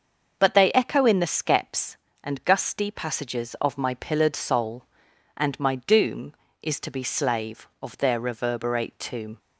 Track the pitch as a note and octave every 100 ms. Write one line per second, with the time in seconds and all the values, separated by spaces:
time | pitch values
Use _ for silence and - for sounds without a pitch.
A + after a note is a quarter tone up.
0 | _ _ _ _ G3 G3+ G3 - - C#4+
1 | B3+ G3 E3+ - - C#3+ - - - -
2 | _ _ C#3+ C#3 - G3 - - G#3 -
3 | D#3 - C3 B2 A#2 - C#3+ - C3 B2+
4 | - D3+ D#3 - - B2 A2 A#2+ _ _
5 | _ _ _ - D3 - C#3 C3 - A3
6 | C3+ A2+ C#3+ _ _ _ - D3 - C3
7 | B2+ - C3+ A#2 A2 A2 - _ B2+ -
8 | C3+ A#2 B2 A#2 B2 A#2+ A#2+ A#2+ A#2 _
9 | - A#2+ A2 G#2+ _